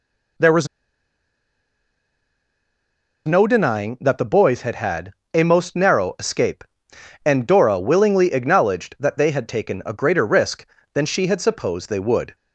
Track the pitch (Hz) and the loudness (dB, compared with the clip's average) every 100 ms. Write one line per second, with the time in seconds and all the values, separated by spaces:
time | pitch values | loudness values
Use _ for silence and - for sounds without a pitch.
0 | _ _ _ _ 160 160 143 _ _ _ | _ _ _ _ 2 4 -2 _ _ _
1 | _ _ _ _ _ _ _ _ _ _ | _ _ _ _ _ _ _ _ _ _
2 | _ _ _ _ _ _ _ _ _ _ | _ _ _ _ _ _ _ _ _ _
3 | _ _ 156 175 214 240 151 107 104 120 | _ _ 0 2 4 2 0 -2 -6 -2
4 | 135 127 113 185 175 123 120 - 107 82 | -2 -2 0 2 2 0 -6 -6 -6 -6
5 | 95 _ _ 165 165 175 170 180 190 131 | -10 _ _ 0 2 2 0 -2 2 2
6 | 92 - - - 117 - - _ _ - | 0 -6 -8 -2 -2 -4 -20 _ _ -20
7 | - - 151 135 117 190 123 95 98 180 | -20 -4 0 0 2 4 4 2 2 2
8 | 208 190 180 131 123 190 113 92 - - | 2 2 0 0 0 2 2 -2 -8 -6
9 | 139 - 151 139 117 117 104 98 - 110 | -6 0 -2 -2 -6 -8 -6 -10 -10 -4
10 | 143 175 110 170 - - - _ _ 143 | -2 0 2 0 0 -8 -18 _ _ -4
11 | 147 - 180 196 226 214 107 87 - 101 | -4 -4 -2 -2 -2 -4 -6 -6 -6 -6
12 | 101 107 67 _ _ | -2 -2 -2 _ _